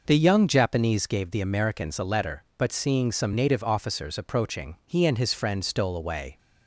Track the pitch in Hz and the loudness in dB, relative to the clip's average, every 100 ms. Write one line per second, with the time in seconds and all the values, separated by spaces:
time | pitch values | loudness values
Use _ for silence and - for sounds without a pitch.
0 | - 151 165 208 190 135 117 123 113 107 | 4 4 6 6 6 4 4 2 2 0
1 | - 104 90 104 95 101 107 - 78 76 | 0 -4 -2 -2 0 0 0 -2 -6 -6
2 | 95 107 82 - _ - 123 - 143 135 | -2 -2 -4 -8 _ -4 -4 -2 0 0
3 | 123 - 110 107 139 127 113 107 107 - | 0 -2 -2 0 2 0 0 -2 -2 -8
4 | 76 - - 123 110 - 76 82 _ 175 | -8 -10 -4 -2 -2 -6 -10 -16 _ 0
5 | 170 117 123 - 110 98 92 - 95 87 | 2 2 -2 -2 -2 -2 -2 -2 -2 -2
6 | 82 76 67 - _ _ | -4 -6 -8 -16 _ _